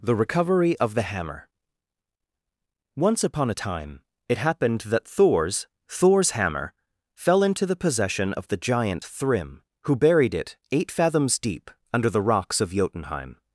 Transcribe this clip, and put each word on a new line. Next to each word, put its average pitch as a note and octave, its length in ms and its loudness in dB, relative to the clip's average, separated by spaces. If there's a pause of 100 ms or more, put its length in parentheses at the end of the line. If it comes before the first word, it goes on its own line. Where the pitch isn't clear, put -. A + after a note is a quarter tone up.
THE A#2 120 2
RECOVERY E3+ 640 2
OF A2 160 0
THE A2+ 80 0
HAMMER F2 440 -8 (1500)
Once G3+ 280 0
upon C#3+ 280 0
a G2+ 100 -4
time D2+ 400 -8 (300)
it A#2+ 80 2
happened A#2 480 0
that G#2+ 200 0
Thor's G2+ 640 2 (200)
Thor's F#3+ 440 2
hammer D#2+ 400 -4 (440)
fell F#3 260 2
into G3 240 0
the F#3 80 -2
possession G#2 600 -2
of - 120 -8
the G2 160 -4
giant A2+ 420 -2
Thrym, F2+ 600 -4 (220)
who C#3+ 120 0
buried D3+ 380 4
it - 240 -6 (120)
eight D3+ 220 -2
fathoms D#3 480 2
deep - 320 -6 (220)
under A#2 160 0
the G2+ 100 0
rocks G2+ 400 0
of F#2 120 -2
Jotunheim. D2+ 680 -6 (160)